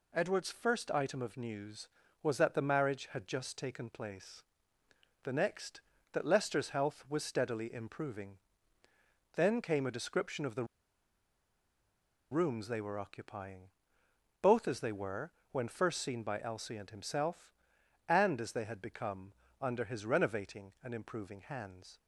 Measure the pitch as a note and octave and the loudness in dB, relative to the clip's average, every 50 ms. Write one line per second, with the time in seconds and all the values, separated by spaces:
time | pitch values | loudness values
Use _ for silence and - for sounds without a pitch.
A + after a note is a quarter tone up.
0 | _ _ - E3 E3+ F3 F#3+ F#3 E3+ - - - - A#3 A#3+ A3+ - - - D3 | _ _ 0 0 2 4 2 2 2 -2 -10 0 2 2 2 2 0 0 2 2
1 | C#3 C3+ - C3+ B2 A2 - C3 A#2+ A#2 G#2+ G#2 G2+ G#2 G#2+ - - _ _ _ | 2 2 -2 -4 -4 -4 -4 -4 -4 -4 -4 -4 -6 -10 -12 -14 -16 _ _ _
2 | _ _ _ _ - D#3 C3 - D#3+ - - D3+ C#3 C#3+ C#3+ C#3 C#3 C#3 C#3 C3+ | _ _ _ _ 0 0 6 6 4 6 6 2 4 4 4 6 6 4 2 -2
3 | - - - C3 G#2 - - C3 B2+ - - - C#3+ C3 B2 - B2 A2+ - - | -6 -8 -8 -8 -6 -4 -4 -4 -4 -6 -8 -6 -6 -6 -6 -6 -10 -10 -8 -8
4 | A#2 G#2 G2 F#2 - - - - _ _ _ _ _ _ _ _ _ _ _ _ | -6 -6 -6 -10 -14 -16 -18 -20 _ _ _ _ _ _ _ _ _ _ _ _
5 | _ _ _ _ _ C3+ B2+ C#3+ F#3 G#3 - - - - - - _ _ _ _ | _ _ _ _ _ -2 0 2 0 0 0 -8 -14 -14 -14 -16 _ _ _ _
6 | _ _ - D#3 - C#3+ F3+ G#3 - - - D#3 B2 - - C#3+ C#3 D3+ - - | _ _ -4 -2 4 6 6 6 6 4 0 0 0 0 0 0 0 0 -2 -6
7 | - C3 C#3+ D3+ - - - C#3 B2+ A#2+ A#2+ A2 A2+ A#2 - B2 A2+ G#2+ - - | -8 -4 -4 -2 -2 0 0 0 0 2 0 -4 -4 -6 -6 -8 -8 -8 -6 -6
8 | D#3+ C#3+ G#2+ G#2 G2 G2 G2 F2+ _ _ _ _ _ _ _ _ _ _ _ _ | -6 -6 -6 -8 -10 -12 -14 _ _ _ _ _ _ _ _ _ _ _ _ _
9 | _ _ _ _ _ _ - - E3 G3+ A3+ A#3+ - - D#3 C#3+ C3+ B2+ A2+ A#2+ | _ _ _ _ _ _ 0 4 4 4 4 0 0 2 2 2 2 0 -2 -4
10 | - - - F3+ - - - - D3+ C3+ A2 B2+ A#2 - _ _ _ _ _ _ | -8 0 0 0 0 0 -4 -4 -4 -2 -2 -2 -4 -4 _ _ _ _ _ _
11 | _ _ _ _ _ _ _ _ _ _ _ _ _ _ _ _ _ _ _ _ | _ _ _ _ _ _ _ _ _ _ _ _ _ _ _ _ _ _ _ _
12 | _ _ _ _ _ _ B2+ D#3 F3+ D3+ A#2+ A2+ G2+ G#2+ A#2+ A2 G#2 G#2 G2+ G#2 | _ _ _ _ _ _ 2 2 4 4 2 -2 -2 -2 -4 -2 -2 -2 -4 -4
13 | G2 - - - G2+ - - G#2 F#2+ F#2+ F#2+ F#2 F#2 F#2+ _ _ _ _ _ _ | -6 -8 -10 -16 -14 -10 -10 -8 -8 -8 -12 -14 -18 -20 _ _ _ _ _ _
14 | _ _ _ _ _ _ _ _ - F#3 A3+ A#3 - - C3 - - A#2 G#2 G2 | _ _ _ _ _ _ _ _ 8 8 8 8 6 -2 -4 -2 -2 -4 -2 -2
15 | G2+ F#2+ F#2+ G#2+ C#3+ E3+ _ _ _ _ - C#3 A#2+ A2+ - - F#3 F3 - - | -4 -4 -4 -4 -6 -8 _ _ _ _ -2 -2 -2 -2 0 2 2 2 2 0
16 | - D3 B2 A#2 G#2+ G#2+ G#2 - - A#2 A2+ G#2 - - B2 G#2 G2+ - G#2+ G2+ | -4 -4 -4 -4 -2 -2 -2 -2 -2 -4 -6 -6 -8 -8 -8 -8 -8 -10 -12 -10
17 | F2+ - - C#3+ D3 E3 F3 - - - _ _ _ _ _ _ _ _ _ _ | -8 -4 0 0 0 0 -2 -6 -18 -20 _ _ _ _ _ _ _ _ _ _
18 | _ - E3 F#3 G#3 G3 D3 A#2 A#2 G#2 - B2 A2 G#2 A#2 G2 F#2 A2 _ - | _ 4 6 6 8 6 4 0 -2 -2 -2 -4 -4 -4 -6 -8 -8 -10 _ -4
19 | B2 G#2+ G2 F#2+ F#2 G2 - _ _ _ _ _ C#3 B2+ A#2+ A#2 A#2 G2+ B2+ G#2+ | -4 -4 -4 -6 -10 -16 -18 _ _ _ _ _ -2 -2 0 0 -2 -2 -4 -4
20 | G#2 G#2+ C3+ F3 F3 A#2 G#2 G#2+ G2 - - G#2+ G2 G2 - _ - B2+ A#2 A2+ | 0 4 4 6 6 4 2 -2 -4 -4 -10 -14 -14 -14 -18 _ -8 -6 -6 -6
21 | G#2 - - A2+ G2+ F#2 G#2 G2 - - D3+ B2+ G#2+ G2 F#2 F#2 F#2 - - _ | -6 -6 -6 -6 -6 -6 -10 -14 -10 -8 -6 -6 -6 -8 -12 -16 -18 -20 -20 _
22 | _ | _